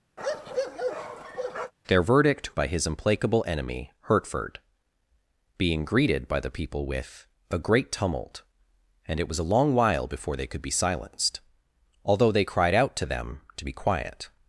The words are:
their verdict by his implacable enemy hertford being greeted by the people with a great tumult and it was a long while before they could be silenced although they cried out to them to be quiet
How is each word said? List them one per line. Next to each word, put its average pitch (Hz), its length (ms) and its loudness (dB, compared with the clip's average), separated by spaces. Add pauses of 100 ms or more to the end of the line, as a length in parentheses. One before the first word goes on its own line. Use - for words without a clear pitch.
(1900)
their 92 140 6
verdict 139 520 4
by 71 120 0
his 82 200 -2
implacable 107 640 0
enemy 67 420 -4 (120)
hertford 67 580 0 (960)
being 80 300 0
greeted 101 420 2
by 71 140 0
the 65 80 -6
people 73 360 -6
with 65 400 -6 (240)
a 90 80 -2
great 117 320 2
tumult 76 520 -4 (680)
and 82 100 -2
it 82 100 -2
was 80 100 -4
a 82 120 -2
long 131 240 4
while 95 340 2
before 71 280 -4
they 67 100 -4
could 73 160 -8
be 67 200 -2
silenced - 580 -2 (640)
although 104 280 6
they 101 120 4
cried 90 300 2
out 123 240 4
to - 80 -2
them 62 340 -6 (160)
to - 80 -12
be 69 80 -6
quiet - 560 -2 (200)